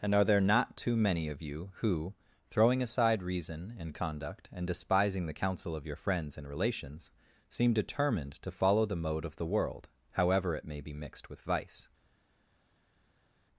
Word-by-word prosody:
And 100 Hz, 0 st, +2 dB
are 100 Hz, -, +7 dB
there 100 Hz, -1 st, +5 dB
not 100 Hz, +2 st, +4 dB
too 120 Hz, -, 0 dB
many 90 Hz, -8 st, +2 dB
of 75 Hz, 0 st, -8 dB
you 80 Hz, +5 st, -7 dB
who, 95 Hz, -3 st, -1 dB, 0.3 s
throwing 120 Hz, +4 st, +5 dB
aside 115 Hz, -3 st, +4 dB
reason 90 Hz, +3 st, -5 dB
and 80 Hz, -3 st, -7 dB
conduct, 75 Hz, -4 st, -5 dB
and 90 Hz, 0 st, -5 dB
despising 95 Hz, +1 st, +2 dB
the 75 Hz, -, -5 dB
counsel 85 Hz, 0 st, -2 dB
of 75 Hz, -, -8 dB
your 75 Hz, -2 st, -5 dB
friends 85 Hz, -5 st, -2 dB
and 70 Hz, -2 st, -9 dB
relations, 70 Hz, +2 st, -3 dB, 0.4 s
seem 120 Hz, -1 st, +3 dB
determined 110 Hz, -, 0 dB
to -, -, -6 dB
follow 100 Hz, +3 st, +4 dB
the 100 Hz, -2 st, -3 dB
mode 80 Hz, -1 st, -2 dB
of 80 Hz, -1 st, -7 dB
the 85 Hz, -, -3 dB
world, 105 Hz, +6 st, -1 dB, 0.2 s
however 90 Hz, -2 st, +2 dB
it -, -, -7 dB
may 75 Hz, -1 st, -8 dB
be 75 Hz, +1 st, -10 dB
mixed 75 Hz, -1 st, -10 dB
with -, -, -13 dB
vice? -, -, -3 dB
90 Hz, 170 wpm, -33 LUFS, 75-100 Hz, 0.4 s, are